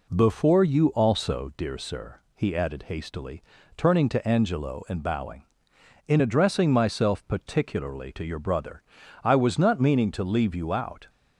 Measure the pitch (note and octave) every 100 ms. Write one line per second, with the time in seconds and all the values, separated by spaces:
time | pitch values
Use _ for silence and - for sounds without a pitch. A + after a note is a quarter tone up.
0 | _ F2+ A2+ - D3+ F3+ F#3 C#3 D#3 -
1 | A2 G#2+ - C2 C#2 - D#2 C2 - B1
2 | A1 - _ _ G#2+ E2 E2+ D2+ - E2
3 | - D#2+ C2 C#2 _ - _ - E3 F3
4 | C#3 B2 A2 A#2 G#2 E2+ C#2 C2 - F2
5 | D2+ D2+ C2 C2 _ _ _ _ - _
6 | - D3+ C3 A#2+ F#3+ - E3+ B2+ A2 -
7 | G#2+ G2 - G2+ - - C#3+ G2 C#2 C2+
8 | C2 - E2 D#2 D#2 E2+ C#2+ - _ -
9 | - - A2+ C#3 B2 A#2+ G3 G#3 C#3 C#3
10 | G#2+ F2+ F#2 A2+ A2 F2 E2 G#2 - -
11 | - _ _